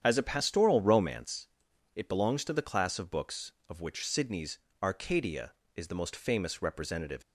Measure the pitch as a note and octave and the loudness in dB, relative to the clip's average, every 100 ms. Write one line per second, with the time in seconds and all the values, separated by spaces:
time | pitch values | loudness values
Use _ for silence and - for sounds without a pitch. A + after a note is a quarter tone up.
0 | A#2 A#2+ - C#3+ - G3+ G#3+ C3 G2 A2 | 4 2 0 -2 0 4 6 6 8 6
1 | E2 A#1 A#1+ - - _ _ _ _ - | 6 -4 -10 -12 -12 _ _ _ _ -10
2 | - F#2+ G#2 C#3+ - D3+ - G#2 F#2 - | -2 2 2 2 -2 -4 0 0 0 -2
3 | - D#2 - - - _ _ D#2+ E2 - | -4 -4 -4 -10 -12 _ _ -8 -8 -6
4 | - - C3 F#2+ D#2 - _ _ F#2+ F#2+ | -4 -2 -2 -4 -6 -12 _ _ -2 -2
5 | - F3 F#2+ C#2+ A#1 _ _ - E2+ F2+ | -2 -2 -2 -6 -10 _ _ -12 -6 -4
6 | E2+ - - A2+ F2 - D#2+ - D#2 E2+ | -6 -6 -2 -2 -2 -2 -4 -4 -6 -4
7 | D2+ C2 _ | -4 -10 _